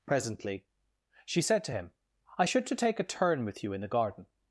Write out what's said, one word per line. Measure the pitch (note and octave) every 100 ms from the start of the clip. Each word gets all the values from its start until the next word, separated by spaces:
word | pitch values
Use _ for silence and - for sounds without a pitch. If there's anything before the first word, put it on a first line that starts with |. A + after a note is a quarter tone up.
| -
Presently | C#3 A2 G#2 G#2 G2 _ _ _ _ _ _ -
she | F3
said | D#3+ A3
to | -
him:' | A2 F2 _ _ _ _ -
I |
should | F3+ B3+ -
to |
take | C4+ A#3 G#3+
a | F3+
turn | - F3 D3+
with | G#2+ -
you | G#2+
in | G2
the | G2+
garden.' | A#2+ A2 F#2 F#2+ _ _